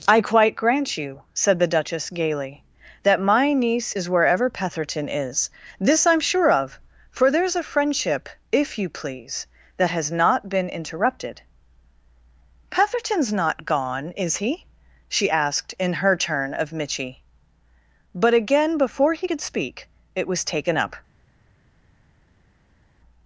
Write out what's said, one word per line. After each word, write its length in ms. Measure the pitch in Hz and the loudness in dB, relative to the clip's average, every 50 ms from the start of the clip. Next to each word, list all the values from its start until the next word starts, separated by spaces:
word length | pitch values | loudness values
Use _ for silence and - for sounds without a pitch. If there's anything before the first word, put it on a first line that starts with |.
| - | 6
"I 140 | - 214 233 | 6 4 4
quite 340 | 208 - 220 226 220 220 220 | 4 4 4 4 4 4 2
grant 420 | - 220 226 254 294 277 - - | 0 0 0 0 0 -2 -4 -6
you," 240 | - 147 139 135 - - _ | -8 -8 -10 -12 -16 -20 _
said 280 | _ - - 208 190 170 | _ 0 2 2 4 4
the 100 | 175 165 | 2 2
Duchess 400 | 170 160 151 - 170 160 - - | 2 -2 -2 -2 -8 -8 -8 -8
gaily, 540 | 175 170 160 156 151 143 139 135 139 - _ _ _ _ - - - _ _ | -4 -4 -2 -2 -2 -4 -6 -10 -12 -20 _ _ _ _ -20 -20 -20 _ _
"that 160 | 196 196 175 | 2 4 4
my 320 | 190 196 208 240 277 294 | 4 4 4 4 4 2
niece 420 | 294 269 240 233 233 240 226 - - | 2 2 2 2 0 -2 -4 -4 -6
is 140 | 202 175 | -6 -2
wherever 400 | 175 185 175 165 139 175 190 247 | 0 2 4 4 4 4 2 0
Petherton 640 | 254 - - 190 180 - 165 151 - - 156 147 - | -2 -2 -4 -6 -4 -4 -4 -6 -4 -4 -6 -4 -4
is. 400 | - 151 139 127 127 - - - _ - - - - _ | -4 -4 -4 -4 -4 -6 -6 -6 _ -20 -20 -20 -8 _
This 260 | 190 226 311 311 - | 2 2 2 4 4
I'm 140 | 349 330 320 | 2 2 2
sure 320 | 311 - - 370 359 269 | 0 0 0 2 4 4
of, 280 | 170 139 135 131 - - - _ _ - - - | 4 2 0 -4 -10 -20 -20 _ _ -20 -20 -20
for 220 | _ - 247 269 | _ 2 2 4
THERE'S 240 | 262 320 370 370 349 | 4 2 0 0 -2
a 80 | 359 311 | -4 -6
friendship, 680 | - - 285 285 294 285 - - 180 147 131 _ - - _ _ _ | -2 0 0 0 0 -2 -2 -2 -2 -2 -2 _ -12 -20 _ _ _
if 260 | - 277 294 - - | 0 0 2 0 -2
you 120 | - 196 165 | -6 -6 -4
please, 580 | - - - 143 131 131 117 135 - - - _ _ _ _ _ _ | -6 -8 -10 -10 -10 -10 -12 -12 -10 -10 -10 _ _ _ _ _ _
that 140 | - 185 170 | 0 0 0
has 220 | 170 170 151 151 | 0 -2 -4 -2
not 380 | 170 165 165 185 233 262 - 190 | 0 2 2 2 2 0 -2 -2
been 200 | 196 190 185 175 | -4 -2 -2 -2
interrupted. 720 | - 170 156 - - 160 202 254 - _ - 117 110 - _ _ _ _ _ _ _ _ _ _ _ _ _ _ _ _ _ _ _ _ _ _ _ _ _ _ | -6 -8 -10 -10 -4 -2 -2 -2 -2 _ -12 -12 -12 -14 _ _ _ _ _ _ _ _ _ _ _ _ _ _ _ _ _ _ _ _ _ _ _ _ _ _
Petherton's 640 | - 370 403 415 - 480 - - 427 370 269 208 208 | 0 0 0 2 0 -6 -2 -2 0 0 0 0 0
not 320 | 196 170 160 - - 156 | 0 0 0 -2 -4 -2
gone, 460 | - 165 139 131 127 127 135 143 170 | -2 -2 0 0 -2 -4 -6 -6 -8
is 260 | - - 185 165 - | -6 -4 -4 -4 -4
he?" 300 | - 202 233 320 - _ - _ _ _ - - _ _ _ | -2 -2 -4 -4 -4 _ -20 _ _ _ -20 -20 _ _ _
she 220 | - - 208 - | -4 -2 0 2
asked 420 | 156 160 147 147 139 - - - - - | 2 2 0 0 -2 -4 -8 -8 -6 -4
in 140 | 185 180 170 | -2 -2 -2
her 220 | 143 175 196 185 | 0 2 2 2
turn 380 | 170 - - 156 139 135 135 139 | 2 0 -2 -2 -2 -2 -4 -4
of 180 | - 156 147 | -6 -6 -6
Mitchy. 520 | 165 160 151 - - - 135 127 - _ _ _ _ _ _ _ _ _ _ _ _ _ _ _ _ _ _ _ _ | -4 -8 -6 -6 -6 -8 -8 -10 -12 _ _ _ _ _ _ _ _ _ _ _ _ _ _ _ _ _ _ _ _
But 220 | 180 190 233 233 | 2 4 4 4
again 420 | 233 214 196 269 294 302 320 330 | 4 4 4 2 2 4 2 2
before 360 | 294 277 220 - - 269 311 330 | 0 0 0 2 2 2 2 2
he 140 | - 370 | -2 -4
could 160 | 359 339 294 | -4 -4 -6
speak 460 | - - - 220 147 123 - - - _ _ _ _ _ | -6 -6 -6 -6 -6 -6 -8 -14 -20 _ _ _ _ _
it 140 | _ - - | _ -6 -2
was 160 | 156 185 165 | -2 -4 -4
taken 340 | - - - 151 139 180 160 | -4 -4 -4 -2 0 0 0
up. 200 | 143 110 98 - - _ _ _ _ _ _ _ _ _ _ _ _ _ _ _ _ _ _ _ _ _ _ _ _ _ _ _ _ _ _ _ _ _ _ _ _ _ _ _ _ _ _ _ _ _ | 0 0 -2 -4 -16 _ _ _ _ _ _ _ _ _ _ _ _ _ _ _ _ _ _ _ _ _ _ _ _ _ _ _ _ _ _ _ _ _ _ _ _ _ _ _ _ _ _ _ _ _